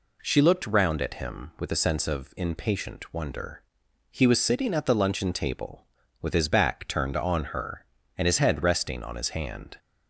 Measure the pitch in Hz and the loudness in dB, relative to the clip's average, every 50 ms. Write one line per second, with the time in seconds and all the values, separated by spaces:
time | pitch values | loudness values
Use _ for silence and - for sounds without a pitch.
0 | _ _ _ _ - - - 143 143 165 185 180 - - 104 104 95 85 78 73 | _ _ _ _ -6 2 4 6 6 6 4 4 0 2 4 4 4 4 2 0
1 | 67 - - - 67 60 57 57 64 76 _ - 80 78 85 - - 87 80 76 | -2 -4 -4 -6 -8 -8 -8 -10 -12 -14 _ -8 -4 -2 -2 0 2 2 0 0
2 | - 80 76 67 65 - - - 90 85 78 - - 113 101 - - - 50 - | 0 -2 -2 -4 -4 -10 -8 -4 -2 -2 -2 -2 -2 -2 -2 -2 -4 -10 -12 -14
3 | - - - 82 80 71 - - - - - - _ _ _ _ _ _ _ _ | -14 -8 -6 -6 -6 -6 -6 -8 -10 -10 -12 -16 _ _ _ _ _ _ _ _
4 | _ _ _ - 131 120 123 - - - 120 - 262 240 180 151 - - 120 107 | _ _ _ 4 6 6 6 4 4 0 0 0 0 0 -2 0 2 2 2 4
5 | 98 95 98 - 101 90 85 - - 67 62 - - - - - _ _ _ _ | 4 2 2 0 -2 -2 -2 0 -2 -2 -2 -4 -8 -12 -12 -18 _ _ _ _
6 | _ _ _ _ - 80 71 85 78 73 - 107 87 62 - _ - - - - | _ _ _ _ -4 0 2 2 2 4 2 4 2 2 0 _ -12 -6 -4 -2
7 | 67 67 69 71 - 90 87 80 73 - - - - - - - _ _ _ _ | -2 -2 -2 -2 0 0 0 0 -2 -4 -6 -8 -8 -8 -12 -14 _ _ _ _
8 | _ _ _ - 85 87 87 - 147 123 82 - - 87 87 - - - 65 60 | _ _ _ 0 0 2 2 4 2 2 2 2 2 2 2 2 -2 -4 -6 -8
9 | 53 57 58 58 57 - - 82 76 58 50 50 50 - - - _ _ _ _ | -8 -8 -8 -6 -6 -4 -4 -4 -6 -6 -8 -10 -12 -16 -18 -20 _ _ _ _
10 | _ | _